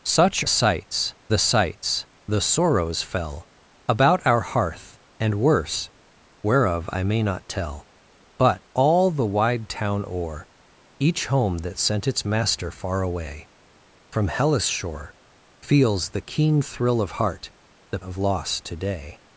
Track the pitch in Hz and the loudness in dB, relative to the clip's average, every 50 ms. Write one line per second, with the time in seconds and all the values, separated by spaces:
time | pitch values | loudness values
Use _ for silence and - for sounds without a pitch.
0 | _ - - - 170 190 - - 151 143 - - 120 107 90 78 - _ - - | _ 2 4 4 4 4 2 0 -2 0 0 2 2 2 2 0 -6 _ -6 -6
1 | - - - _ _ - 107 101 - - - 110 95 78 - - - - - - | -6 -6 -8 _ _ -2 0 2 2 2 2 2 2 0 -2 -6 -6 -6 -6 -6
2 | - _ _ _ _ - 104 101 - - - - 175 170 135 95 85 82 82 - | -8 _ _ _ _ -2 -2 0 0 0 2 2 2 4 4 2 2 0 -2 -6
3 | - - - 95 82 76 71 76 - _ _ - _ _ _ _ _ - 117 107 | -6 -4 -4 -4 -4 -4 -8 -12 -14 _ _ -20 _ _ _ _ _ -2 2 4
4 | 131 151 180 - - 135 120 117 104 - - 123 101 82 - - - - - _ | 4 4 4 2 2 2 2 2 0 0 0 0 0 0 -4 -8 -16 -20 -20 _
5 | _ _ _ _ 113 110 101 101 113 151 151 90 78 - - - - - _ _ | _ _ _ _ -2 0 0 2 4 4 4 4 2 -2 -6 -8 -8 -10 _ _
6 | _ _ _ _ _ _ _ _ - 104 120 135 123 95 85 85 85 - - 92 | _ _ _ _ _ _ _ _ 0 2 2 4 4 2 0 0 -4 -4 -4 -2
7 | 92 98 107 113 110 101 92 - - - - 98 87 76 71 71 - _ _ _ | -2 0 0 0 0 0 -2 -4 -8 -8 -6 -6 -4 -4 -8 -10 -12 _ _ _
8 | _ _ _ _ - _ _ - 127 120 92 98 _ _ _ 131 135 151 165 180 | _ _ _ _ -20 _ _ 2 2 2 2 0 _ _ _ 2 2 4 4 4
9 | 185 185 165 143 120 104 98 104 107 117 123 117 113 - - - 110 104 101 101 | 2 2 2 0 0 0 2 2 2 2 0 -2 -6 -8 -6 -4 -2 -2 0 -2
10 | 98 95 92 90 85 82 76 73 - - _ _ _ _ _ _ _ _ _ _ | -4 -4 -4 -4 -4 -6 -8 -10 -12 -16 _ _ _ _ _ _ _ _ _ _
11 | 135 160 170 - - - 139 135 120 98 90 82 85 87 98 - - - 107 104 | 0 0 0 0 -2 0 2 2 2 2 0 -2 -4 -6 -6 -4 -2 0 0 0
12 | - 139 123 - - 104 104 110 113 - - - 92 82 - - - 92 92 95 | 0 -2 -2 -2 -2 0 0 0 0 0 -2 -4 -6 -10 -8 -6 -4 -2 -2 0
13 | 95 92 87 87 82 71 71 78 - _ _ _ _ _ _ _ _ _ _ _ | 0 -2 -2 -4 -6 -8 -10 -14 -16 _ _ _ _ _ _ _ _ _ _ _
14 | _ _ - 113 104 95 - - 135 156 151 117 - - - - - 87 78 73 | _ _ -2 0 0 0 0 0 2 2 2 2 0 -2 -4 -4 -6 -6 -8 -8
15 | 73 - - _ _ _ _ _ _ _ _ _ - - 147 143 135 113 104 92 | -12 -14 -16 _ _ _ _ _ _ _ _ _ 0 2 4 6 6 4 2 0
16 | - - - 101 - - - - 151 156 151 151 139 - - - 123 123 120 117 | -2 -4 -6 -6 -6 -4 -2 0 2 4 4 2 0 -2 -4 -2 0 2 2 2
17 | 104 90 - - 113 98 85 - - - - _ _ _ _ _ _ _ - 95 | 0 -2 -2 -2 -2 -2 -2 -6 -14 -18 -20 _ _ _ _ _ _ _ -8 -8
18 | 92 92 92 95 98 98 98 85 71 - - - - - - 82 92 98 98 80 | -6 -6 -4 -2 0 0 0 0 -2 -6 -6 -6 -6 -10 -8 -6 -4 -4 -4 -6
19 | 71 80 - - _ _ _ | -8 -14 -18 -18 _ _ _